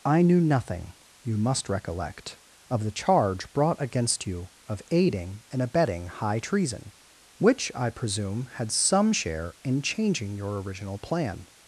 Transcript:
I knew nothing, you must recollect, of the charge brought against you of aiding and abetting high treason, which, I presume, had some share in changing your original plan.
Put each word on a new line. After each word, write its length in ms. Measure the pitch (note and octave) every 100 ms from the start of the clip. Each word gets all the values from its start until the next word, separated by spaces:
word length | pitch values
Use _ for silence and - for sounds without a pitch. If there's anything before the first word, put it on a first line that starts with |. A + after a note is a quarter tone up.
I 200 | C#3+ D#3+
knew 180 | F3 F3
nothing, 520 | D#3+ C3+ - F2 E2 - - -
you 160 | A#2 G#2+
must 320 | A2+ C3+ -
recollect, 720 | G2 - F2 D#2 - - - - - -
of 120 | A#2+
the 80 | G#2+
charge 600 | - - F#3 G#2 F#2+ -
brought 260 | C#3 D#3 C#3
against 460 | C3+ B2+ A#2 -
you 240 | - F2+ F2+ - -
of 140 | G#2 -
aiding 540 | E3+ F#3 F#2+ F2 G#2 -
and 100 | B2+
abetting 460 | B2+ E3+ D#3 F2 F2
high 320 | - G#2+ A2
treason, 520 | - G3+ D#3+ - G#2 - - - - -
which, 340 | F#3+ C4 -
I 160 | - A#2+
presume, 580 | - A#2 G2+ G2+ G#2 B2+
had 180 | - A2+
some 420 | - - F#3+ G#3+
share 460 | G#3+ - D#2+ E2+ -
in 180 | C3+ C3+
changing 540 | C#3 - G#3+ F3+ G2+ G2+
your 240 | G2+ G2+
original 380 | G2 F#2+ G2+ G2+
plan. 500 | - E3 C3 F2+ F2 -